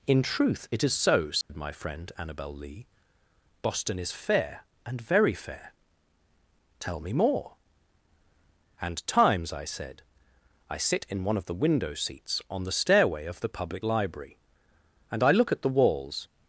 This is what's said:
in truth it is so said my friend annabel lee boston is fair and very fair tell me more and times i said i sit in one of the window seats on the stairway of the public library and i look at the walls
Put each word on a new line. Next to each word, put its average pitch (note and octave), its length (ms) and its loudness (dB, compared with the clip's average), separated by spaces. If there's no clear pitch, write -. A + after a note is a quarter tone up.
in C3+ 160 6
truth - 480 0
it - 120 0
is C#3 120 2
so F#2 340 2
said - 260 -4
my D#2 160 -6
friend D#2 460 -8
annabel D2 340 -8
lee D2 360 -12
boston G#2 380 -2
is F2+ 120 -4
fair D#2 540 0
and B2 160 -6
very E3+ 320 4
fair - 400 -12
tell E2+ 220 -4
me F2 100 -6
more - 460 0
and F2 260 -6
times G#2+ 460 4
i D2+ 140 -8
said - 380 -10
i D2+ 80 -6
sit - 320 -2
in F#2+ 160 -4
one G#2+ 100 2
of F#2+ 100 -2
the F2+ 140 -6
window A2 360 0
seats - 440 -8
on F#2+ 140 -4
the F#2 80 -4
stairway G2+ 540 4
of F2 160 -8
the A2+ 80 -2
public F2+ 360 -6
library G2+ 540 -2
and A2 100 0
i C3+ 80 6
look A3+ 220 4
at - 100 -2
the C3+ 100 2
walls E2 540 2